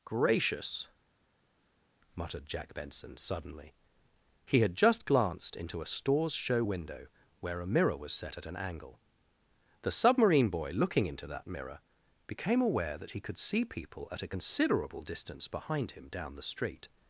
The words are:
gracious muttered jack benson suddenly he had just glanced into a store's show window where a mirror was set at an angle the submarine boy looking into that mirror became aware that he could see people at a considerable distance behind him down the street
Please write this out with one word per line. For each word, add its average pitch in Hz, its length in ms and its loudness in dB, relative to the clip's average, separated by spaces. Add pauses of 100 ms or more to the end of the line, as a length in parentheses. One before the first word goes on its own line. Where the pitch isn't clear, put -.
gracious - 800 0 (1300)
muttered 73 320 -6
jack 78 300 -8
benson 71 420 -6
suddenly 76 580 -6 (720)
he 131 160 4
had 98 140 4
just 220 320 6
glanced 107 500 2
into 85 240 -6
a 78 60 -6
store's 151 480 0
show 120 280 2
window 85 460 -2 (320)
where 87 220 -4
a 90 60 -4
mirror 117 300 2
was 73 160 -6
set - 240 -6
at 80 100 -10
an 87 100 -8
angle 87 440 -8 (800)
the 92 100 2
submarine 196 560 8
boy 80 240 -2
looking 117 340 2
into 71 220 -6
that 71 180 -8
mirror 67 340 -8 (460)
became 240 340 0
aware 87 380 0
that - 140 -12
he 98 80 -4
could - 180 -6
see 233 260 2
people - 460 -8
at - 120 -6
a 92 120 -8
considerable 98 720 0
distance 78 460 -8
behind 131 440 -4
him - 160 -16
down 73 280 -8
the 71 60 -12
street - 460 -6 (220)